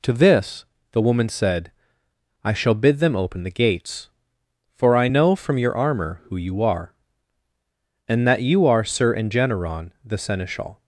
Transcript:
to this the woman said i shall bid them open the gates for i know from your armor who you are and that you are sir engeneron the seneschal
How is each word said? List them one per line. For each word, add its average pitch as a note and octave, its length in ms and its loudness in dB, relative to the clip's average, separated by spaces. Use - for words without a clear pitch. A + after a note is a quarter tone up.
to B2+ 100 -2
this C3 520 2
the A#2 80 2
woman A#2+ 260 2
said F2+ 440 -2
i G#2+ 100 -2
shall A#2 200 0
bid C3+ 260 2
them D#3 160 2
open F2+ 280 -4
the F2+ 80 -6
gates - 580 -2
for A#2+ 220 4
i B2 120 2
know D3 300 2
from C#3+ 220 -4
your B2 180 0
armor G#2+ 500 -4
who F#2+ 120 -8
you F#2 240 -4
are G2 320 -2
and A#2+ 200 0
that B2 140 2
you E3 260 2
are A2+ 160 4
sir A#2 320 0
engeneron G2+ 760 -4
the A2 120 -6
seneschal F#2 600 -8